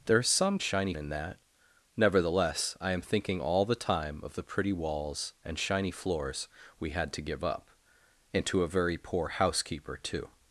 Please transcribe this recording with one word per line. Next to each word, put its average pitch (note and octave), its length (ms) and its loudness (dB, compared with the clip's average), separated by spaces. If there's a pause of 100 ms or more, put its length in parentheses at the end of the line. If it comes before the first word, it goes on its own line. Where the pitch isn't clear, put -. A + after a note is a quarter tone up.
There F#2 140 6
is B2 80 2
some G3 340 4
shiny G2 360 0
in D2 140 -6
that; D2+ 280 -6 (580)
nevertheless, F2+ 840 4
I F#2+ 120 0
am F2+ 100 0
thinking G2+ 380 0
all E2+ 240 2
the A#2 120 2
time D2+ 480 -2
of - 100 -12
the F2+ 80 -6
pretty G2 300 0
walls D2+ 640 -4 (100)
and E2 140 -6
shiny G2 340 0
floors D2 560 -4 (320)
we D#2+ 100 -4
had D#2+ 240 -2
to - 80 -6
give D2+ 220 -6
up, C2+ 260 -4 (640)
and G2 120 2
to F#2 180 2
a E2 40 0
very F2 300 0
poor E2 300 -4
housekeeper, - 720 -2
too. - 320 -6 (200)